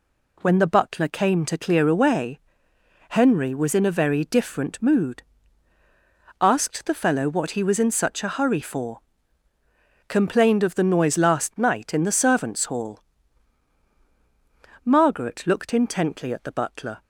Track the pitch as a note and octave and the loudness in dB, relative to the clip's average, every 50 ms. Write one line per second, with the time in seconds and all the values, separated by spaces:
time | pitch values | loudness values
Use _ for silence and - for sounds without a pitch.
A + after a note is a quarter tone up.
0 | _ _ _ _ _ _ _ _ - F3+ F3+ F#3+ F#3 E3+ - G3+ - _ - - | _ _ _ _ _ _ _ _ 2 2 4 4 4 4 2 0 0 _ -4 -4
1 | E3 D3 - - G3+ G3 F#3+ F3 D#3+ - E3 D#3+ - - F3 D#3+ D3+ D3+ D#3+ F3+ | -4 -4 -2 -2 0 0 0 0 0 -2 -6 -6 -2 0 2 2 4 2 2 2
2 | C4 D4 B3+ D#3+ A#2+ A#2+ C#3+ _ _ _ _ _ _ _ _ _ _ _ _ _ | 2 2 2 0 -4 -6 -10 _ _ _ _ _ _ _ _ _ _ _ _ _
3 | _ _ - G#3+ A#3+ C4+ A#3 E3 C3 C3 C3 C#3 D#3 D3+ - G3 G3 G3 F3 F3 | _ _ 2 4 4 4 4 4 0 -2 -2 -2 -2 0 2 2 2 2 2 0
4 | D#3 D3 C#3+ D3 D#3 _ - B3 - - - - C3+ - - - A3 C4 D#4 A#3+ | 0 2 2 0 -2 _ 0 0 0 0 -6 -6 -6 -6 -6 -2 2 2 2 2
5 | D#3+ B2+ A#2+ - _ _ _ _ _ _ _ _ _ _ _ _ _ _ _ _ | 2 -2 -6 -12 _ _ _ _ _ _ _ _ _ _ _ _ _ _ _ _
6 | _ _ _ _ _ - - _ F#3 F#3+ A#3 D4 - - - - - - D#4 - | _ _ _ _ _ -20 -4 _ 2 4 4 2 -2 -6 -8 -8 -6 -6 -6 -2
7 | - F3+ D3 C3+ C3+ D3 D3+ F3+ D#3 D#3+ - G3+ G3 F#3 G3+ G3+ A3+ A3+ - - | 0 0 0 0 -2 -2 -2 -2 -4 -4 -4 -2 -2 0 0 2 0 0 0 -2
8 | F3 - - - - G3 - - C#4 C4+ A3+ D3+ - - - C#3 B2 A#2 A2+ - | -4 -4 -4 -6 -8 -8 -4 -2 -2 0 -2 -2 -4 -6 -8 -8 -8 -8 -10 -14
9 | _ _ _ _ _ _ _ _ _ _ _ _ _ _ _ _ _ _ _ _ | _ _ _ _ _ _ _ _ _ _ _ _ _ _ _ _ _ _ _ _
10 | _ _ - G#3 G3+ F#3 - A#3 A3+ A3+ G#3+ G#3 G3+ F3+ - - F#3 F#3+ F#3 E3+ | _ _ -2 -2 -2 2 2 2 4 4 4 2 0 0 0 0 0 2 2 2
11 | E3 D3+ - E3+ E3+ E3+ E3 C#3+ - - _ - A#3 A#3+ D3 G#2+ A2 - - D3+ | 2 2 2 2 2 2 2 0 -2 -8 _ -2 -2 -2 -2 -2 -6 -4 -4 -2
12 | D#3+ G3+ F#3+ - - C4 C4 B3 - A#2 G2+ - - - C3+ B2 A2+ G#2+ G#2 - | -2 0 0 0 2 2 2 2 -2 -6 -6 -6 -6 -4 -4 -6 -6 -8 -12 -16
13 | _ _ _ _ _ _ _ _ _ _ _ _ _ _ _ _ _ _ _ _ | _ _ _ _ _ _ _ _ _ _ _ _ _ _ _ _ _ _ _ _
14 | _ _ _ _ _ _ _ _ _ _ _ _ - _ - - _ A#3+ C4+ D4+ | _ _ _ _ _ _ _ _ _ _ _ _ -20 _ -20 -8 _ 2 4 4
15 | E4 D4+ - - B2 A#2 - - - F3 G3 G3+ - - - A#3 A#3+ - - G3 | 4 4 2 -2 -8 -8 -8 -4 0 0 0 0 -2 -2 0 0 0 0 0 -2
16 | E3+ D3+ - - - B2+ A#2+ - _ C#3 - C3+ A#2+ - _ - - A#2+ G2+ - | -2 -2 -4 -6 -8 -8 -8 -8 _ -8 -4 -4 -4 -4 _ -12 -12 -12 -12 -12
17 | _ | _